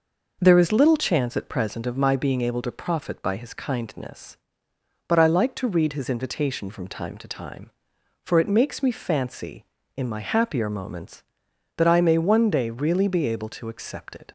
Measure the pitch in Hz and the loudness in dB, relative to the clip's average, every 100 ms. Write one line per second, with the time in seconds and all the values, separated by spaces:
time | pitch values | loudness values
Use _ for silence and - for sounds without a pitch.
0 | _ _ _ _ 180 180 175 214 302 311 | _ _ _ _ 8 8 6 6 6 4
1 | - 156 120 - - 131 110 117 117 123 | 2 2 2 -2 -4 -4 -2 -2 -4 0
2 | 135 135 139 127 120 120 120 - - 160 | 2 2 0 0 0 -2 -6 -8 -4 -4
3 | - - 98 98 117 - - 123 117 - | -4 -6 -4 -4 -10 -10 -4 -4 -4 -10
4 | - - - - _ _ _ _ _ _ | -12 -12 -18 -20 _ _ _ _ _ _
5 | _ 165 160 170 254 - 247 175 156 147 | _ 4 4 4 0 -2 -2 0 0 -2
6 | 127 120 123 - 143 - 98 98 92 - | -4 -4 -4 -4 -4 -4 -10 -8 -10 -6
7 | 87 104 - - 82 - 98 _ _ _ | -8 -8 -14 -10 -10 -12 -16 _ _ _
8 | _ _ - 165 165 202 294 - 262 - | _ _ 0 2 4 2 2 0 -2 -2
9 | - 151 127 - 82 62 _ _ _ - | -2 0 -2 -6 -12 -12 _ _ _ -6
10 | 127 107 101 220 233 123 107 104 92 85 | -4 -4 -2 0 0 0 -2 -2 -6 -8
11 | 85 - _ _ _ _ _ - 165 170 | -10 -18 _ _ _ _ _ 0 4 4
12 | 170 165 170 220 226 156 117 117 151 180 | 4 2 2 2 2 0 -2 -2 -2 0
13 | 196 180 135 110 107 - 113 - - 85 | 0 0 -2 -2 -6 -8 -10 -8 -10 -12
14 | - - - | -12 -18 -18